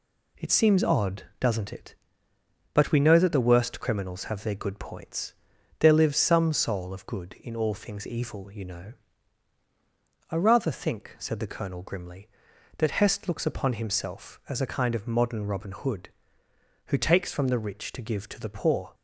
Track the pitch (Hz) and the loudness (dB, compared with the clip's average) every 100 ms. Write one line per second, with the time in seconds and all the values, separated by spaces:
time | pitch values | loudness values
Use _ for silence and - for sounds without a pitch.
0 | _ _ _ _ 151 - 220 190 208 139 | _ _ _ _ -2 2 4 4 4 2
1 | 98 98 - _ 123 110 101 - - - | 2 -4 -12 _ 0 0 -4 -8 -14 -20
2 | _ _ _ _ _ _ _ - 147 143 | _ _ _ _ _ _ _ 2 4 4
3 | 147 165 175 143 120 120 117 - - 104 | 6 6 6 4 6 6 4 -4 -2 -2
4 | 92 90 - 101 110 101 101 98 - 92 | -4 -8 -6 -4 -4 -4 -4 -6 -10 -10
5 | - - - _ _ _ _ _ 160 156 | -10 -10 -10 _ _ _ _ _ 6 6
6 | 156 143 - 170 165 151 - 101 92 92 | 4 2 2 4 4 0 -2 -2 -4 -8
7 | - 104 92 - 120 113 110 104 - 104 | -6 -6 -6 -12 -8 -2 -2 -2 -8 -10
8 | - 117 120 101 98 101 92 87 95 123 | -6 -4 -4 -8 -10 -10 -8 -10 -12 -16
9 | _ _ _ _ _ _ _ _ _ _ | _ _ _ _ _ _ _ _ _ _
10 | _ _ _ 165 202 233 160 - 165 110 | _ _ _ 0 4 4 2 -2 -4 -4
11 | - - - 101 104 - 98 90 92 95 | -10 -14 -6 -4 -4 -6 -6 -6 -8 -8
12 | 87 90 98 _ _ _ _ - 151 - | -8 -14 -18 _ _ _ _ -2 0 4
13 | 202 - - 160 151 - 131 113 113 - | 2 2 -4 -2 -4 -2 -2 -2 -4 -4
14 | 95 85 - - - 123 135 - 120 113 | -6 -8 -16 -20 -10 -4 -4 0 0 0
15 | 107 117 120 113 104 98 98 92 135 95 | 0 0 0 0 -2 -4 -6 -6 -4 -4
16 | - _ _ _ _ _ _ _ _ 139 | -8 _ _ _ _ _ _ _ _ -2
17 | - 180 - - 131 123 107 - - - | 4 2 2 -2 0 0 -2 -8 -10 -8
18 | 110 104 - - 104 - 165 117 92 _ | -4 -4 -4 -10 -8 0 0 0 -4 _